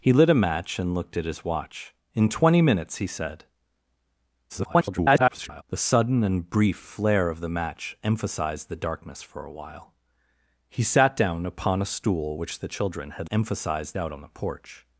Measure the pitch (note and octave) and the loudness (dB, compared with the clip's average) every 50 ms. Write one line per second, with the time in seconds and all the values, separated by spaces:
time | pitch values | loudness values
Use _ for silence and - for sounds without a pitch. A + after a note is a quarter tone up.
0 | - B2+ B2 C3+ E3 D#3+ E3 B2+ G2 F2 D#2 E2 - - - - F2+ F2+ F2 F2 | 4 6 6 8 8 8 6 4 4 2 0 -2 -4 -6 -6 -4 -2 0 0 -2
1 | E2 _ - E2+ D#2+ D#2+ D#2 - - F2 E2 D#2 C#2+ - - - - - _ _ | -2 _ -4 -4 -4 -4 -6 -4 -4 -4 -4 -4 -4 -8 -14 -18 -18 -18 _ _
2 | _ _ _ A2 G#2+ G#2+ - - D#3+ D#3+ E3+ F3 E3 D3 A2+ F2 D#2 - - - | _ _ _ 2 2 2 4 4 6 6 8 6 6 6 4 2 0 -6 -6 -6
3 | G2+ F2+ - - F2+ D2+ D#2 D2+ - _ _ _ _ _ _ _ _ _ _ _ | -6 -6 -4 -6 -6 -6 -6 -12 -18 _ _ _ _ _ _ _ _ _ _ _
4 | _ _ _ _ _ _ _ _ _ _ - - - - - E3+ - - F#2+ F#2 | _ _ _ _ _ _ _ _ _ _ -8 -8 -8 0 0 0 0 0 -2 0
5 | F2 - - - - - - - - - - D2 - _ - - - - C3 A#2 | 4 4 4 6 4 2 2 -2 -12 -12 -12 -16 -10 _ -6 -4 0 2 2 2
6 | A#2 A#2+ C3 B2 A2 G2 F#2+ F2+ E2+ - - G#2+ G#2+ G2+ F2 - - - - - | 4 2 2 2 2 2 0 0 -2 0 0 2 2 2 0 -2 -10 -16 -8 -2
7 | G2+ G#2+ G#2 G2 F2+ E2+ E2 E2 E2+ E2 E2+ F2 E2+ D#2 D2 - - - - _ | 0 2 2 4 2 0 -2 -4 -6 -4 -4 -4 -4 -6 -8 -10 -14 -14 -14 _
8 | - G#2+ A2+ A2 - G2 - - D#2+ D#2 D#2 D2+ - _ E2 D#2+ - E2+ D#2+ - | -2 -2 0 0 -2 -6 -4 -4 -4 -4 -4 -8 -10 _ -10 -6 -4 -6 -6 -6
9 | - D#2+ C#2+ - - _ _ D2 C#2+ C#2+ D2 D2+ D2+ D2+ D2+ D2 - _ _ _ | -10 -16 -16 -16 -18 _ _ -14 -14 -12 -14 -14 -14 -14 -16 -18 -18 _ _ _
10 | _ _ _ _ _ _ _ _ _ _ _ _ _ _ - - A2+ - - C#3 | _ _ _ _ _ _ _ _ _ _ _ _ _ _ -4 -4 -2 2 4 4
11 | C3 C3+ - - A2 F2+ E2+ E2+ E2+ F2+ - - - G#2 F#2 F#2+ G2 - - - | 4 4 4 0 0 0 0 -4 -6 -6 -8 -2 -2 0 0 0 -2 -4 -6 -4
12 | - G#2+ F#2+ E2 D2+ D2+ D2+ D#2+ E2+ - - - - - - - G#2 G2 D#2 D#2+ | -2 -2 0 0 -2 -4 -4 -6 -6 -8 -8 -10 -10 -10 -6 -4 -4 -4 -4 -6
13 | C#2+ C#2+ - - E2 - G#2+ G#2+ G#2+ - G2+ - - E2+ D#2 D#2 D#2 - - F#2+ | -10 -10 -10 -10 -8 -2 0 -2 0 0 -4 -4 -4 -4 -4 -4 -6 -6 -6 -6
14 | E2+ D#2+ D2 C#2+ D2 - _ - G#2+ F2+ C#2 - - - - - _ _ _ | -6 -6 -8 -10 -14 -18 _ -8 -6 -6 -6 -8 -14 -20 -20 -20 _ _ _